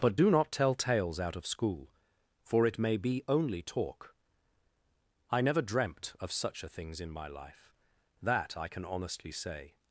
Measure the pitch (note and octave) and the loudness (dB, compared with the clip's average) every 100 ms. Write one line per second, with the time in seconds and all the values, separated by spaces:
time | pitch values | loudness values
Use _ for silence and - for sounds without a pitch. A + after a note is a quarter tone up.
0 | B2 G#2+ G3 D#3+ D#3 - C3+ B2+ B2+ A#2 | 4 6 6 6 4 2 2 2 2 2
1 | F2 D#2+ F2 F2+ - - A2+ E2 C2+ _ | 2 -2 -4 -4 -6 -2 -2 -2 -10 _
2 | _ _ _ _ - A#2 A#2 A2 A2+ G#2+ | _ _ _ _ 0 4 4 2 0 2
3 | A#2+ B2+ - D3 D3+ F2 - B2+ D#2+ - | 0 -2 0 0 2 -4 -4 -4 -4 -6
4 | - _ _ _ _ _ _ _ _ _ | -20 _ _ _ _ _ _ _ _ _
5 | _ _ _ B2 C3 D#3 A2 A2+ A#2 - | _ _ _ 2 2 2 0 0 0 -4
6 | - - F#2 - G#2 - D#2 - D#2+ D#2+ | -14 -10 -8 -4 -4 -6 -12 -10 -10 -8
7 | E2+ D#2 D2+ C#2+ C#2 - - _ _ _ | -8 -8 -10 -12 -14 -18 -20 _ _ _
8 | _ _ G2 A#2+ E2 E2+ D#2+ - F2 F#2 | _ _ 0 0 -2 -6 -6 -6 -6 -4
9 | F2 - E2 - F#2 D2+ C#2 _ _ | -4 -8 -10 -8 -8 -8 -12 _ _